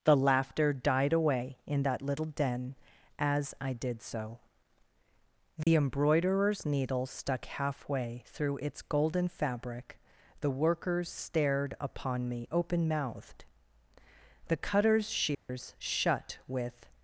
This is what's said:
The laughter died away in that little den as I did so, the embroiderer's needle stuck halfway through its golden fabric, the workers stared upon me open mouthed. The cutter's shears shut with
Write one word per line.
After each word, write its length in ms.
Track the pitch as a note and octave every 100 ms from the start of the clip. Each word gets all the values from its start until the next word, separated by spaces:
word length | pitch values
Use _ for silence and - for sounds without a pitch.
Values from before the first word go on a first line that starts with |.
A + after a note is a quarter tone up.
The 140 | - C#3+
laughter 560 | C3+ C3 C3+ - D3+
died 400 | C3+ D3 C3 C#3+
away 440 | E3 D#3 B2+ B2+ C3+ -
in 160 | C#3+
that 180 | C#3 B2+
little 240 | C#3 C#3+
den 500 | D#3+ D3 C3+ B2 B2+ C3+ - - _ -
as 340 | D3 C#3+ C#3+ -
I 120 | C3+
did 280 | A#2+ B2+ A#2
so, 400 | - A2+ A2 A#2 _ _ _ _ _ _ _ _ _ _ _ -
the 180 | D#3+ D#3+
embroiderer's 880 | C#3 C#3 D3 D#3+ F3+ G3 G3+ G#3
needle 420 | - C#3+ C3 B2+ C3
stuck 380 | - - B2+
halfway 800 | - - C#3 C3+ - C#3 A#2+ A#2+ -
through 320 | - D3 C#3+
its 240 | C#3+ -
golden 460 | - D3 D#3 F3 F3+
fabric, 720 | - C#3 B2 B2 A#2+ - - _ _ - -
the 100 | C#3+
workers 600 | C3 D#3+ E3+ F3+ F3 F3
stared 640 | - - D#3+ D3 C#3 C#3 -
upon 480 | C#3+ - C3+ B2 B2
me 180 | A#2+ A#2+
open 380 | E3+ E3+ F3 D#3+
mouthed. 560 | D#3 C3 - - - - _ _ _ _ - - - - - -
The 80 | D#3+
cutter's 540 | - G3 A3 A3 G#3
shears 640 | - - C#3+ - B2+ - -
shut 600 | - - F3 B2+ - - -
with 420 | B2+ A#2+ - - -